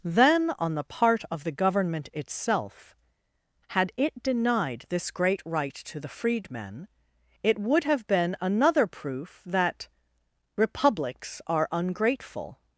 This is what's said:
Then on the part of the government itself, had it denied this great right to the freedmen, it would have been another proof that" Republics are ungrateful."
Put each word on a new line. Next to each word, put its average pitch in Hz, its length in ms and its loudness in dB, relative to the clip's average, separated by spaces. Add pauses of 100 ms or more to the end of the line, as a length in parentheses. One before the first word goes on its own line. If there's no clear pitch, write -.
Then 294 540 4
on 160 180 0
the 151 80 -2
part 233 460 2
of 147 160 -6
the 165 80 -4
government 180 600 0
itself, - 840 -4 (720)
had 185 280 2
it 269 260 -2
denied 233 640 0
this - 220 -4
great 185 340 0
right 151 280 -4
to - 260 -12
the 143 80 -8
freedmen, 135 800 -4 (560)
it 214 160 2
would 262 240 2
have 269 240 -2
been 180 320 2
another 233 480 2
proof 139 580 -10
that" 180 420 -2 (680)
Republics 202 920 -2
are 160 240 2
ungrateful." 180 880 -2 (180)